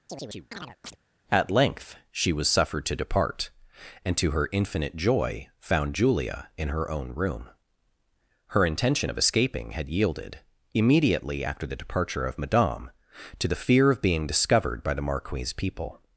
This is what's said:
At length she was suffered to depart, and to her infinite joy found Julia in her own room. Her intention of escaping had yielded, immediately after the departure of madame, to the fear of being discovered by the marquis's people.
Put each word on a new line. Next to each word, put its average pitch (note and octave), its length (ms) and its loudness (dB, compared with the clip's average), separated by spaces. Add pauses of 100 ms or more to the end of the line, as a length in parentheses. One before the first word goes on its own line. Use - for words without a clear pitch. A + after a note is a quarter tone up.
(1300)
At F#2+ 200 2
length - 460 2 (140)
she - 220 0
was D2 160 0
suffered D#2+ 380 0
to D2+ 80 -2
depart, - 560 -2 (540)
and F2+ 120 -2
to E2 140 0
her D2+ 220 0
infinite E2+ 440 -2
joy D2 520 0 (100)
found D2 360 -2
Julia F2 640 0
in D2+ 120 -2
her D#2 200 -2
own C2+ 240 -4
room. C#2+ 360 -4 (960)
Her G2 180 4
intention E2 460 0
of A1+ 80 -4
escaping C2 540 0
had C#2+ 180 -6
yielded, D#2 520 -2 (340)
immediately G#2+ 680 4
after C#2+ 240 -4
the C2 100 -6
departure - 480 -4
of C2 140 -6
madame, C#2+ 520 0 (480)
to - 80 -2
the E2 80 2
fear C3 360 6
of B2 120 0
being D#2+ 240 2
discovered D2+ 560 2
by C#2+ 120 -2
the C#2+ 80 -2
marquis's C#2 500 -4
people. - 500 -6 (140)